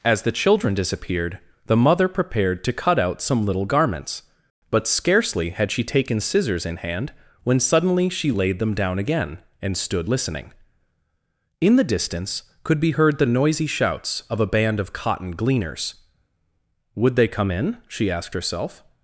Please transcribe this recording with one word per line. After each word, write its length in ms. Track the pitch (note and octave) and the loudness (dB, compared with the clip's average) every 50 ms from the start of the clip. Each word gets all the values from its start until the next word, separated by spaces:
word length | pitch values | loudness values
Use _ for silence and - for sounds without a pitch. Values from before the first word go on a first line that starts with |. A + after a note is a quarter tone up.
| - | 2
As 200 | A#2 A2+ G#2 - | 2 0 2 0
the 80 | A#2+ | -4
children 420 | A2+ - - F#3+ G#3 G#3 - A#2 G2 | -2 0 4 4 4 4 2 0 0
disappeared, 640 | G2 F#2 - - - - - F#2 F2 E2+ F2 F2+ - - _ _ _ _ | 0 -2 -2 -4 -6 -4 -4 -4 -2 -2 -4 -6 -12 -20 _ _ _ _
the 100 | - A2+ | 2 4
mother 300 | A2+ A#2+ C#3+ F3 F3+ F#3 | 6 6 6 6 4 2
prepared 560 | F#3 F#3 - F3+ - - A2+ G2 F#2 F2+ F2+ - | 0 0 -4 -4 -2 0 0 2 0 0 0 -2
to 100 | C3 A#2+ | -4 -4
cut 240 | - - - F3 | 0 0 2 2
out 240 | C#3+ F2+ F2+ - - | 2 2 0 -2 -4
some 240 | - - B2+ A#2 G#2 | -2 0 0 2 2
little 200 | G2+ F#2 F#2+ G2 | 0 0 -2 0
garments, 580 | G2 C#3 D3 D#3+ B2+ F2 C#2+ C#2 - - - _ _ _ _ _ _ _ _ _ _ | 0 2 2 2 0 -2 -6 -8 -10 -12 -12 _ _ _ _ _ _ _ _ _ _
but 160 | - A2 - | 0 0 0
scarcely 640 | - - - - E3+ F#3 A3 A#3 - - F#2 E2 E2+ | 0 -4 0 2 2 2 4 2 2 -2 -2 -2 -2
had 200 | F#2+ - G#2+ G2+ | -2 -2 -2 0
she 120 | - - A#2 | 0 -4 -4
taken 360 | - - C#3+ C3 - A#2+ G#2+ | 0 0 0 0 2 -2 -2
scissors 460 | - - - G3+ F#3 A#2+ F#2 E2+ - | -2 0 0 0 0 2 -2 -2 -2
in 120 | E2+ E2+ | -6 -6
hand 360 | F2 - E2+ E2+ F2+ C3 D2 - - _ _ _ _ _ | -6 -6 -6 -6 -6 -6 -8 -10 -16 _ _ _ _ _
when 160 | A#2+ B2+ C3 | 2 2 2
suddenly 500 | - - E3+ D#3+ E3+ F#3 F3+ F3+ F3+ F3+ | 2 4 2 4 4 2 2 2 0 0
she 220 | F3 - - D3 | -2 -2 -2 -2
laid 300 | A2+ G2 F#2+ F#2+ F#2+ F2+ | 0 2 2 0 0 0
them 140 | A2 A2 G#2 | -2 -2 0
down 240 | G#2 G2 F#2 F#2 | 0 -2 -2 -2
again, 420 | F#2+ G2+ A2 D#3+ E3 F#2 D2 D#2 F#2 _ _ _ _ | -2 -2 -2 -2 -2 -2 -4 -8 -14 _ _ _ _
and 140 | - G2 F#2 | -6 -4 -4
stood 340 | - - - G2 F2 E2 | -4 -4 -2 -2 -2 0
listening. 440 | F#2+ B2 B2+ - - D#2+ C#2+ - - - - - _ _ _ _ _ _ _ _ _ _ _ _ _ _ _ _ _ _ _ | 0 -2 -2 -2 -6 -6 -8 -10 -12 -20 -20 -20 _ _ _ _ _ _ _ _ _ _ _ _ _ _ _ _ _ _ _
In 160 | - G3+ A#3+ | 4 6 6
the 80 | C4 B3 | 6 4
distance 600 | C3+ G#2 F2 - - - E2+ F2 - - - - _ _ _ | 2 0 -2 -2 -4 -6 -6 -6 -8 -10 -12 -12 _ _ _
could 180 | _ - D#3+ D3 | _ 0 0 2
be 120 | D#3+ E3 | 2 0
heard 260 | C#3+ D#3 D#3 D#3 D3 | 2 4 2 2 4
the 80 | C#3+ D3+ | 2 2
noisy 400 | A#2+ A#2+ B2+ C#3+ D#3 D#3 - D#3 | 2 2 2 2 2 0 0 -4
shouts 560 | C#3+ - - B2 F#2+ D#2 - - - - - - _ | -4 -2 0 0 0 -2 -4 -6 -8 -8 -8 -8 _
of 100 | A#2 G#2+ | -2 0
a 60 | A2 | 0
band 340 | F#2+ - A2 A2 A2 G#2+ G2+ | 2 2 2 2 2 0 -2
of 120 | F#2+ - | -4 -6
cotton 400 | - - - A#2 G2 - F#2 F2+ | -8 -4 -2 -2 -2 -2 -4 -8
gleaners. 640 | E2+ E2+ G#2+ B2+ C3+ B2 F#2 D#2 B1 - - - - _ _ _ _ _ _ _ _ _ _ _ _ _ _ _ _ _ _ _ _ | -6 -2 0 0 0 0 0 -4 -6 -8 -10 -10 -10 _ _ _ _ _ _ _ _ _ _ _ _ _ _ _ _ _ _ _ _
"Would 220 | G2+ A2 C3 B2 | 0 0 2 4
they 120 | B2 A#2 | 4 2
come 220 | A2+ - - G2+ G2 | 2 2 -2 0 0
in?" 280 | F2+ F2+ B2+ G3 A#3+ - _ | 0 0 -2 -4 -4 -8 _
she 240 | _ - - A2+ G2 | _ -4 -2 -2 -2
asked 240 | F2 E2+ - - - | -2 -4 -6 -6 -8
herself. 520 | F2+ - - - E2+ A#2 F3+ - - _ _ _ _ | -6 -6 -6 -6 -6 -6 -8 -10 -16 _ _ _ _